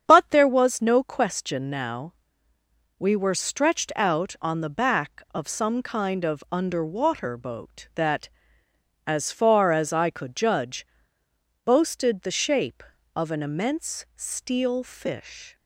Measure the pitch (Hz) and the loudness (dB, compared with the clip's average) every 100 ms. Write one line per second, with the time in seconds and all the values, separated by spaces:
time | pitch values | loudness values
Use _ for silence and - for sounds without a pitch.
0 | - 330 - 302 285 254 254 - 226 247 | 10 8 8 4 6 4 2 2 2 2
1 | 262 - 208 - - 135 135 143 123 120 | 2 -2 -2 -2 -6 -6 -4 -4 -4 -6
2 | 156 _ _ _ _ _ _ _ _ _ | -10 _ _ _ _ _ _ _ _ _
3 | 185 208 190 180 - - 294 - - - | 0 2 0 -2 -4 0 0 0 -6 -2
4 | 196 156 190 - 165 165 156 147 254 190 | 0 0 -2 -6 -4 -4 -4 -2 0 0
5 | 147 - - 185 147 - 220 240 - 220 | -2 -14 -10 -8 -8 -4 -2 -2 -4 -4
6 | 196 190 170 147 - 175 185 175 156 196 | -2 -2 -2 -4 -6 -4 -2 -2 -4 -2
7 | 302 320 123 120 123 113 - - - - | -2 -2 -8 -8 -10 -10 -14 -20 -12 -2
8 | 160 147 - _ _ _ _ _ _ _ | 0 0 -6 _ _ _ _ _ _ _
9 | - 151 - - 226 214 190 156 151 165 | -4 -4 -4 0 4 6 4 2 0 0
10 | 170 - 175 - 226 175 123 - - _ | -2 -4 -12 -2 0 0 -4 -10 -16 _
11 | _ _ _ _ _ _ - 262 330 - | _ _ _ _ _ _ 2 4 2 0
12 | 247 196 190 - - 277 131 _ - _ | -2 -2 -6 -4 0 0 -2 _ -20 _
13 | _ - 160 156 147 151 233 320 - - | _ -6 -4 -4 -4 -4 -4 -4 -8 -12
14 | - _ - - - 247 254 247 247 - | -14 _ -10 -10 -4 -2 0 -4 -8 -8
15 | 180 127 - - - _ | -8 -8 -12 -20 -20 _